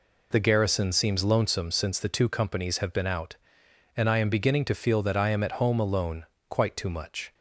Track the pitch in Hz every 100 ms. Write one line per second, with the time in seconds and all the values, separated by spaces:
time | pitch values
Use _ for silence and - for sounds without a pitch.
0 | _ _ _ 113 107 107 107 - 95 87
1 | 110 95 98 113 110 - 85 - 101 92
2 | 104 - 120 - 104 95 90 - 95 101
3 | 92 90 82 - _ _ _ _ _ -
4 | 110 113 110 104 127 143 139 104 - 110
5 | 101 98 104 107 104 - 123 120 104 95
6 | 87 80 - _ _ - 104 - 95 82
7 | 73 - - _